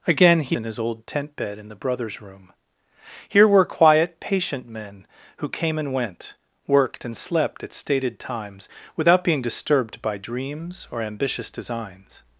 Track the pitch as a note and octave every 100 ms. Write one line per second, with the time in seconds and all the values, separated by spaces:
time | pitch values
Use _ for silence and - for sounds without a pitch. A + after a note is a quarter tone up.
0 | - D3+ F3 E3+ C3+ C#3+ A2+ A2 A2+ A2+
1 | - - D3 - G#2+ G#2 G#2+ G2+ C3 B2+
2 | A2+ - G#2 G2 F#2 _ _ _ _ _
3 | - - - G3+ G#3+ G3+ F3 - D#3+ D#3
4 | F3 _ - F#3+ - C3 A#2+ A2 G#2 G2+
5 | - _ - - D3 - E3 D#3 D3 C3
6 | A2+ F2+ - - _ _ - C#3 B2+ -
7 | B2 A2+ - E3+ B2+ - G#2+ - - C#3
8 | C3 G#2+ - A#2 G#2 F#2+ - - - -
9 | D#3 F3+ F3+ D3 A#2+ - - C#3+ A2+ -
10 | A2 G#2 G2+ B2 C3+ D3 E3+ F3+ - A#2+
11 | G#2+ G#2 C#3 - A2 - G#2 A#2 G#2 F#2
12 | G2 - _